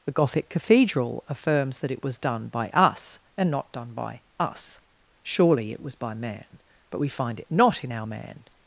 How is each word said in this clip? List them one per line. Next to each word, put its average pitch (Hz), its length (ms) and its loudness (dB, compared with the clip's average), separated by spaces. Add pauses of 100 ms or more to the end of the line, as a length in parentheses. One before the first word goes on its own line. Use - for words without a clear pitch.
The 147 60 -2
Gothic 151 380 2
cathedral 165 760 4
affirms 143 520 0
that 135 120 -6
it 131 120 -6
was 135 140 -4
done 113 300 -4
by 113 220 -4
us - 500 2 (180)
and 185 140 2
not 139 200 -4
done 120 220 -10
by 113 280 -8 (180)
us. - 400 -4 (420)
Surely 139 500 4
it - 100 -10
was 135 140 -10
by 113 180 -6
man, 113 320 -8 (440)
but - 100 -6
we 143 80 0
find 120 320 -4
it - 100 -16
not 214 340 4
in 127 100 -8
our 113 140 -6
man. 110 400 -12 (220)